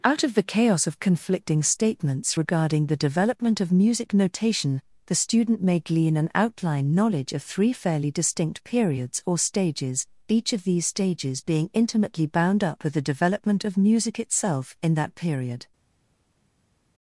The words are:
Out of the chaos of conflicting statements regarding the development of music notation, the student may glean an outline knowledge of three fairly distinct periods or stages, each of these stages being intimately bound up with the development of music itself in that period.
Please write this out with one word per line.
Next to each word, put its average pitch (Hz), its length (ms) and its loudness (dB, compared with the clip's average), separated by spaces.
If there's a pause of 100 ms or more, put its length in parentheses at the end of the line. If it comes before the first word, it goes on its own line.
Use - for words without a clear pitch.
Out 294 200 2
of 269 100 -2
the 208 80 2
chaos 208 460 2
of 156 120 -6
conflicting 170 640 0
statements 151 760 -2
regarding 156 500 0
the 151 80 0
development 190 640 0
of 180 140 0
music 220 400 2
notation, 196 680 0 (260)
the 180 80 -2
student 226 460 0
may 180 200 2
glean 160 340 2
an 156 200 0
outline 156 600 0
knowledge 185 380 0
of 147 100 -6
three 220 300 0
fairly 151 360 -2
distinct 156 540 -4
periods 151 640 -2
or 180 100 0
stages, 147 680 -2 (220)
each 220 240 0
of 202 100 -4
these 175 240 0
stages 165 540 -4
being 160 320 0
intimately 214 540 0
bound 185 360 2
up 156 220 -4
with 147 80 0
the 151 80 0
development 180 640 0
of 196 120 -4
music 214 440 2
itself 147 600 -4
in 165 140 2
that 151 220 -4
period. 127 500 -4 (1500)